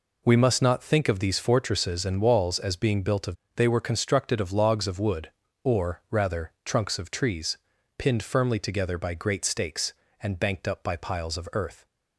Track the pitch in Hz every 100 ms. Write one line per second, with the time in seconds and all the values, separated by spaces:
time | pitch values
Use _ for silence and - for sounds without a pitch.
0 | _ _ - 117 123 - 127 123 - 156
1 | 135 98 98 - - 123 - 104 98 87
2 | 95 95 110 117 90 87 101 90 110 101
3 | 92 101 - 90 _ - 120 117 - 117
4 | - 139 - 113 90 101 107 110 98 92
5 | 107 82 78 _ _ _ 135 113 87 87
6 | _ 110 98 85 80 _ - 120 101 -
7 | 85 - 131 85 80 - _ _ _ -
8 | 143 117 - 131 127 110 - 98 90 87
9 | 87 82 104 98 - - 85 - - -
10 | _ _ 107 92 104 95 - 92 - 87
11 | - 90 82 85 85 110 87 - _ _
12 | _